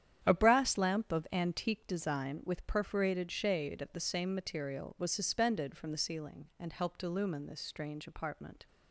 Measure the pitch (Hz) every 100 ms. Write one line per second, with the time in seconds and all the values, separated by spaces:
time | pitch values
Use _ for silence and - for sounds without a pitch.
0 | _ _ - 180 220 254 262 - 185 202
1 | - 165 160 185 175 - - 214 - 175
2 | 165 143 135 151 - 180 - 208 202 202
3 | 190 180 175 - 208 175 147 - 143 165
4 | - 175 180 190 - 156 139 135 - -
5 | 175 - 180 - 233 208 139 - 160 151
6 | - 160 151 - 143 _ 170 - 175 -
7 | 180 180 202 147 143 147 - - 151 151
8 | - - 156 - 151 - - _ _